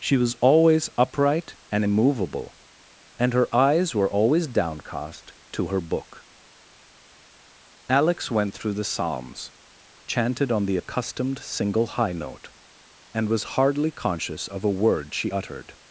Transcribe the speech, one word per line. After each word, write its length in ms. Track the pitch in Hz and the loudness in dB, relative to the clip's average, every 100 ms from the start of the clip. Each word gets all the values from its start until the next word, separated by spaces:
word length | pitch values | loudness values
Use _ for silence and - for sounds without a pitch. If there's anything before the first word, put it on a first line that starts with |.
She 160 | - 135 | 2 2
was 180 | 120 120 | 2 4
always 480 | 127 160 160 160 - - | 4 6 6 4 0 0
upright 600 | 131 - 143 156 - - - | 0 2 2 2 -4 -20 -4
and 120 | 104 | 0
immovable, 720 | 104 104 123 131 85 69 64 - - - - - - - | 2 4 2 2 -2 -4 -8 -14 -20 -20 -20 -20 -20 -2
and 160 | 123 | 0
her 120 | 123 127 | 2 2
eyes 400 | 120 135 160 180 | 4 4 2 0
were 160 | 110 98 | 0 2
always 380 | 101 113 160 151 | 2 4 2 2
downcast 880 | 110 85 76 - 76 76 - - - - | 0 0 -4 -8 -8 -8 -12 -20 -20 -12
to 160 | - 87 | -6 -2
her 120 | 95 | -2
book. 460 | 82 82 - - - - - - - - - - - - - - - - - - - | -2 -6 -6 -20 -20 -20 -20 -20 -20 -20 -20 -20 -20 -20 -20 -20 -20 -20 -20 -20 0
Alex 440 | 135 156 175 - | 2 4 0 0
went 240 | 110 104 | 0 0
through 180 | - 107 | -2 -4
the 160 | 101 104 | -2 -4
Psalms, 600 | - 85 67 64 60 - - - - - - - | -2 -2 -4 -8 -14 -16 -18 -20 -20 -20 -20 -4
chanted 440 | - 117 127 135 | -2 0 0 0
on 140 | 110 | 0
the 120 | 98 | 0
accustomed 640 | 92 - - - - 131 131 | -2 -2 -6 -6 -6 -4 -4
single 480 | - - 104 110 117 | -8 -4 0 0 0
high 260 | - 104 | 0 -2
note, 380 | 87 71 - - - - - - - - | -2 -8 -10 -20 -20 -20 -20 -20 -20 -6
and 140 | 113 107 | -2 0
was 280 | 110 - - | 0 0 2
hardly 320 | 135 143 156 | 2 2 -2
conscious 560 | - 101 85 - 76 - | -2 -4 -2 -6 -8 -8
of 160 | 98 | -4
a 80 | 101 | -2
word 420 | 95 110 85 73 | 2 2 2 -2
she 200 | - 107 | -6 -4
uttered. 460 | 98 95 69 64 - - | -4 -6 -12 -14 -20 -20